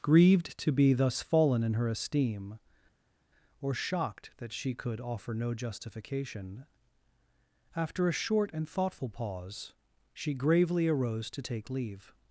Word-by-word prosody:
Grieved 170 +4 +7
to 155 - +1
be 140 0 +6
thus 130 -1 +2
fallen 150 -8 +4
in 110 -1 0
her 120 +1 +1
esteem, 110 -3 -2 1.0
or 140 0 -1
shocked 165 +6 -3
that 120 -3 -10
she 130 +2 -3
could 120 -1 -6
offer 120 -2 -6
no 120 +1 -2
justification, 115 0 -8 1.1
after 165 +2 0
a - - +2
short 210 +6 +1
and 155 -1 -4
thoughtful 185 -5 -3
pause, 100 -2 -8 0.4
she 150 - -4
gravely 165 +5 +3
arose 120 -7 0
to 140 - -8
take 120 -3 -7
leave. 110 -7 -6
130 Hz, 135 wpm, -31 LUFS, 115-155 Hz, 1.1 s, Grieved